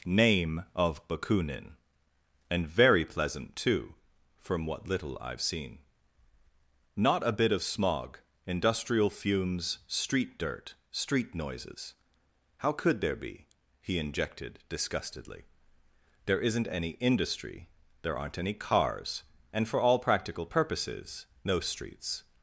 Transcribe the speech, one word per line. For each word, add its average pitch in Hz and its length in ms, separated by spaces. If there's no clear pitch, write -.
"Name 87 600
of 85 320
Bakunin. 82 680
And 87 180
very 92 380
pleasant, 76 500
too, - 380
from 82 260
what 78 220
little 82 340
I've 62 220
seen. 73 340
Not 135 300
a 117 60
bit 107 200
of 95 100
smog, 80 560
industrial 104 640
fumes, 92 760
street - 540
dirt, - 340
street - 460
noises," 69 580
"How 143 140
could 151 280
there 80 160
be?" 57 300
he 90 200
injected 73 680
disgustedly. - 760
"There 98 140
isn't 113 280
any 82 220
industry, 92 680
there 78 140
aren't 73 220
any 92 140
cars, 69 720
and 110 140
for 127 140
all 123 180
practical 92 480
purposes, - 800
no 95 160
streets. - 640